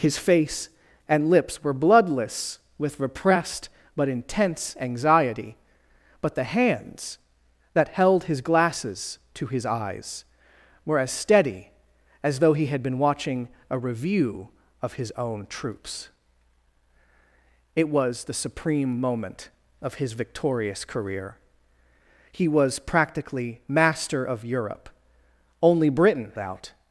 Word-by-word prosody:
His 155 -2 +3
face 170 -5 +2 0.4
and 150 0 +3
lips 170 -4 +3
were 145 -2 -1
bloodless 160 - +4 0.2
with 150 -1 -4
repressed 170 +7 +1 0.3
but 145 -4 +1
intense 150 - -2
anxiety, 125 -3 +2 0.6
but - - -1
the 130 - -1
hands 205 - -1 0.6
that - - +5
held 185 -1 +4
his 155 -7 -3
glasses 165 0 +1 0.2
to - - -6
his 130 -2 -4
eyes 105 - -5 0.6
were 155 -1 +2
as 130 -2 0
steady 195 - +3 0.6
as 145 -2 0
though 160 -1 +7
he 155 +1 0
had 140 -2 -3
been 130 0 -3
watching 145 -3 0 0.2
a 130 - -2
review 125 - -2 0.3
of - - -5
his 125 -4 -7
own 110 -4 -5
troops. - - -9 1.7
It 160 0 +3
was 130 -5 0
the - - -9
supreme 140 -6 -2
moment 125 -3 -4 0.3
of - - -7
his 130 -5 -3
victorious 115 -3 -4
career. 95 -1 -7 0.9
He 180 - 0
was 140 -3 +3
practically 145 -8 -1
master 160 -2 +2
of 125 -3 -5
Europe. 120 -3 -5 0.7
Only 165 -2 +6
Britain 145 - +3
out. 95 -2 -9
140 Hz, 120 wpm, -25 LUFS, 120-160 Hz, 1.7 s, though